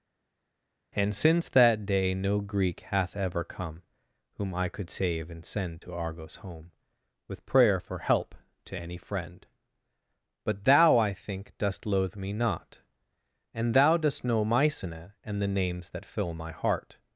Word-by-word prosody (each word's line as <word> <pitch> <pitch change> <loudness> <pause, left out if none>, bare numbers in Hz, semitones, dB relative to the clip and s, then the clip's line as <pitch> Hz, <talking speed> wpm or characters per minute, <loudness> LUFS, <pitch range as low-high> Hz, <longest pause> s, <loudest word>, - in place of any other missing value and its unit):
And 100 0 +1
since 165 +8 +4
that 115 -5 +6
day 95 -2 +2
no 100 +2 0
Greek 100 -3 -1
hath 95 -1 -1
ever 90 -3 -2
come 85 -2 -8 0.5
Whom 95 -3 -4
I 90 0 0
could 95 -1 -8
save 85 -3 -2
and 85 0 -11
send 90 -4 -3
to 90 - -12
Argos 80 -1 -6
home 85 -4 -12 0.6
With - - -10
prayer 115 -8 +5
for - - -8
help - - +1 0.3
to 95 - -8
any 85 -1 -6
friend: 90 -1 -7 1.0
but 100 -1 -3
thou, 145 -1 +8
I 105 -3 +2
think, 100 0 -9
dost 100 +2 -2
loathe 95 -1 0
me 95 0 -5
not; 110 -5 -2 0.7
and 115 0 0
thou 145 +5 +7
dost 150 -5 -1
know 115 -3 +2
Mycenae 105 - 0
and 100 -1 -4
the 100 - +1
names 90 -3 -2
that - - -9
fill 85 - -3
my 80 0 -7
heart. 80 - -2
95 Hz, 155 wpm, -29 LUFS, 90-105 Hz, 1.0 s, thou